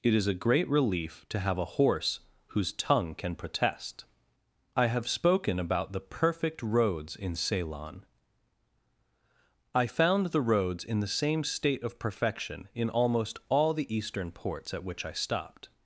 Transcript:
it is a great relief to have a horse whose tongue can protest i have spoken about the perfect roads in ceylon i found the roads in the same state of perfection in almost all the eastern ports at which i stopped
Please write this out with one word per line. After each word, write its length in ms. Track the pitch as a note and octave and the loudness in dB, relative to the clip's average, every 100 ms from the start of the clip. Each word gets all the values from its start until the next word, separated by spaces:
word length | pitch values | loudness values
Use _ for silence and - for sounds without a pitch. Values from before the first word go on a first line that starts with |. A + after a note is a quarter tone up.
it 120 | A#2 | 4
is 100 | A2 | 4
a 80 | G2+ | 2
great 340 | F#2+ A2+ C3 F3 | 0 2 2 2
relief 580 | D3 B2 F2+ D#2+ - _ | 2 2 0 -4 -12 _
to 100 | G#2 | -4
have 180 | F#2+ F2+ | -2 -2
a 80 | |
horse 560 | E2+ - C#3 D#2+ - - - _ _ | -2 2 4 4 -2 -6 -14 _ _
whose 260 | G#2 F#2+ | -2 -2
tongue 400 | - - C#3 E2+ | -4 0 0 0
can 220 | D#2 F2+ | -6 -6
protest 680 | E2+ F2+ - A#2 - - - - _ _ _ _ _ _ | -6 -8 -2 -2 -2 -14 -16 -20 _ _ _ _ _ _
i 120 | - A#2+ | 0 2
have 200 | A#2+ A2+ | 0 -2
spoken 520 | - F3 F#3+ F#3 F2+ | 0 2 2 2 -2
about 320 | E2+ F2+ F#2 | 0 -2 -2
the 80 | F#2+ | -6
perfect 640 | - - E3 D#3+ D#3+ D#3+ | -8 0 0 2 -4 -4
roads 520 | A2+ A#2 A2 E2 D#2 | 0 2 2 0 -6
in 200 | - G2 | -6 -6
ceylon 720 | E2 - G2 E2 D2+ D2+ G2+ - _ _ _ _ _ _ _ _ _ _ _ _ _ _ _ _ | -4 -2 -2 -2 -6 -10 -12 -20 _ _ _ _ _ _ _ _ _ _ _ _ _ _ _ _
i 120 | B2+ A#2+ | 0 2
found 400 | - E3 G3 F#3 | 4 4 4 2
the 140 | D#3 | 2
roads 420 | A#2 G#2+ F#2 F2 | 4 4 4 -2
in 180 | - A2 | 0 0
the 60 | G2+ | 0
same 360 | - D3 D#3+ | 0 0 0
state 400 | D3+ - D3 C3+ | -2 -2 0 0
of 160 | A#2 - | -4 -4
perfection 680 | A2+ - A2+ - - D#2 - | -6 0 -2 -2 -8 -10 -10
in 160 | A#2 A2+ | -2 0
almost 500 | A#2+ A#2+ A#2 A2 - _ | 2 4 2 0 -8 _
all 260 | C3+ D#3 | 2 2
the 200 | D#3 C#3+ | 0 -2
eastern 380 | A2 G#2 G2+ F2 | -2 -2 -6 -6
ports 420 | - G2+ D2+ - | -4 -6 -6 -6
at 100 | F2+ | -6
which 220 | F#2 F2 | -6 -6
i 80 | D#2+ | -6
stopped 560 | - - G#2 D#2+ - - _ | -6 -4 -4 -6 -18 -20 _